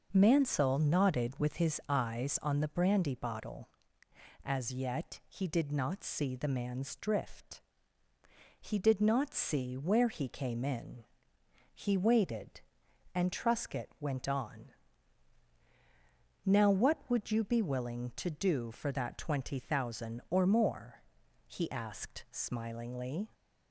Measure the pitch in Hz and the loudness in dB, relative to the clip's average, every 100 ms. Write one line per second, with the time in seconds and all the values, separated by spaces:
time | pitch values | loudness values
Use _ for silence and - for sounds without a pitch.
0 | _ 190 202 285 269 - 135 135 151 180 | _ 6 6 6 4 2 2 2 4 4
1 | 196 131 120 131 147 - 165 - - 139 | 4 2 -2 0 -2 0 0 0 -2 0
2 | 117 117 139 - 151 143 147 - 185 202 | 0 -2 -2 -2 0 -2 -2 0 2 2
3 | 156 127 120 110 120 113 120 _ _ _ | 0 -2 -4 -6 -8 -12 -14 _ _ _
4 | _ - - - - 139 117 127 131 127 | _ -20 -20 -14 -4 -4 -4 -4 -2 -4
5 | - - _ - 185 165 147 147 131 190 | -6 -14 _ -6 -2 0 0 -2 -2 -2
6 | - - 139 127 143 131 123 123 135 - | -4 -2 -2 -2 -2 -2 -2 -4 -6 -6
7 | - 208 - - - - _ _ _ _ | -2 -2 -2 -14 -16 -20 _ _ _ _
8 | _ _ _ - - _ - 208 220 190 | _ _ _ -20 -20 _ -4 2 4 4
9 | 208 233 285 - - 143 127 131 151 220 | 4 4 0 0 0 0 -2 -4 2 2
10 | 240 - 131 - 131 117 135 120 113 120 | 2 0 -6 -2 -4 -2 -2 -2 -6 -14
11 | - _ _ _ _ _ _ - - 196 | -18 _ _ _ _ _ _ -6 -2 2
12 | 196 240 185 107 - - - _ _ _ | 4 4 2 -4 -10 -18 -20 _ _ _
13 | - 180 180 - 233 233 - 131 - - | -6 0 0 0 0 0 -2 -6 -8 -6
14 | 143 131 - 139 110 110 131 _ _ _ | -4 -4 -2 -2 -4 -12 -20 _ _ _
15 | _ _ _ _ _ _ _ _ _ _ | _ _ _ _ _ _ _ _ _ _
16 | _ _ _ _ 190 202 208 190 254 320 | _ _ _ _ 2 6 6 6 4 2
17 | - 240 - 214 214 240 180 135 120 120 | 0 -2 2 -2 2 0 2 -2 -2 -4
18 | 123 - 180 151 190 143 117 - 143 135 | -6 -4 -6 0 0 0 -2 -6 -4 -2
19 | 120 - - 143 - 135 - 143 123 113 | -4 -6 -2 -2 -2 -6 -2 -2 -2 -4
20 | 113 117 - 185 185 220 185 - 117 - | -6 -8 0 2 4 4 2 -2 -12 -20
21 | - _ _ _ _ - 170 127 113 - | -20 _ _ _ _ -4 -4 -2 -6 -8
22 | - - - - - 120 117 117 120 123 | -10 -10 -10 -8 -4 -4 -4 -6 -6 -6
23 | 123 147 220 _ _ _ _ | -4 -4 -6 _ _ _ _